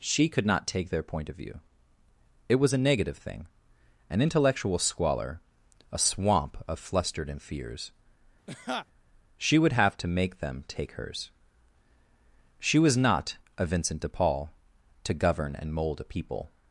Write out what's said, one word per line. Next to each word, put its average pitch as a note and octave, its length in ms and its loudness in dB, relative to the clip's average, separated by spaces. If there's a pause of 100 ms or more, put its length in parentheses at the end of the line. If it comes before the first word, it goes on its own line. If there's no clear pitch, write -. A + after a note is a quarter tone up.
She D#3 260 2
could A2+ 180 0
not G2+ 180 2
take F2+ 240 -4
their D#2+ 140 0
point D#2 260 -8
of C#2 60 -12
view; - 240 -14 (880)
it B2 60 6
was C3+ 180 2
a C3 120 2
negative B2 340 2
thing; - 280 -12 (600)
an F#2+ 100 -2
intellectual C3+ 600 2
squalor; C#2 640 -2 (500)
a - 80 -6
swamp F#2+ 580 2 (100)
of E2 120 -6
flustered E2+ 500 -2
and D2 100 -8
fears. B1 520 -10 (1500)
She - 200 2
would D#3+ 140 6
have A2 240 6
to - 120 -6
make F#2 320 0
them C#2 280 -8
take - 240 -8
hers. - 400 -12 (1300)
She - 180 2
was D3+ 200 6
not A2 400 2 (200)
a F#2 80 0
Vincent E2 360 -2
de D2+ 80 -4
Paul, D2+ 420 0 (520)
to - 100 -2
govern D#2 420 0
and D#2 180 -6
mold D#2+ 280 -2
a - 40 -8
people. - 460 -8 (180)